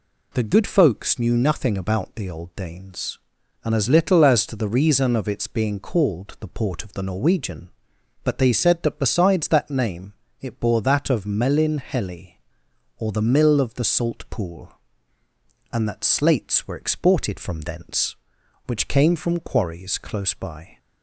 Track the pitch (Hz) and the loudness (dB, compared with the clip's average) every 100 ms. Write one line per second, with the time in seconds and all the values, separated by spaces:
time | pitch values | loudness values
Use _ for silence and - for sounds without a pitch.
0 | _ _ _ - 110 202 208 - 165 - | _ _ _ -4 2 2 4 6 6 4
1 | - - 117 120 135 - 120 98 90 110 | -4 -2 2 2 2 0 -2 -2 0 -2
2 | 92 - 95 82 87 - 90 87 98 92 | -2 -8 -6 -6 -10 -8 -8 -10 -14 -10
3 | - - _ _ _ _ 113 113 107 156 | -12 -12 _ _ _ _ -2 0 4 2
4 | 165 175 143 123 - 104 107 120 156 139 | 6 6 6 4 0 -4 -2 2 2 2
5 | 131 117 104 101 - 117 107 101 - 175 | 2 0 -2 -6 -4 -2 -2 -4 -2 0
6 | 131 85 98 - 90 - 107 90 104 - | 0 -2 -10 -12 -10 -4 -4 -4 -8 -6
7 | 95 92 139 185 - 80 90 _ _ _ | -6 0 0 0 -2 -10 -14 _ _ _
8 | _ _ - - 131 117 175 170 151 - | _ _ -4 2 2 4 2 2 0 -2
9 | 135 - 185 185 - 151 - 139 113 87 | -2 2 2 2 2 0 0 -2 -2 -4
10 | 95 - _ _ 131 - 120 117 107 143 | -12 -18 _ _ -12 -2 0 2 2 0
11 | - 117 95 101 127 143 156 151 - 131 | 0 -2 0 0 2 2 0 -2 -4 -4
12 | 95 87 92 _ _ _ _ _ _ _ | -4 -8 -16 _ _ _ _ _ _ _
13 | 110 104 110 139 156 147 123 - 117 - | -2 0 2 4 4 4 0 -2 -4 -2
14 | 117 - - - 90 85 - _ _ _ | -4 -4 -10 -8 -8 -10 -16 _ _ _
15 | _ _ _ _ _ _ _ 117 110 - | _ _ _ _ _ _ _ -2 -2 -2
16 | - - 151 147 - - - 87 - - | -4 0 2 2 0 -6 -4 -8 -6 0
17 | 175 190 - 95 - 80 76 80 - - | 2 2 0 -6 -6 -6 -6 -10 -8 -6
18 | - - _ _ _ _ - 117 - 139 | -6 -8 _ _ _ _ -6 -6 2 4
19 | 156 175 170 170 - 123 87 85 92 - | 4 2 -2 -4 0 0 0 -6 -8 -10
20 | - 104 98 - 92 78 80 - _ _ | -6 -6 -6 -6 -10 -10 -16 -20 _ _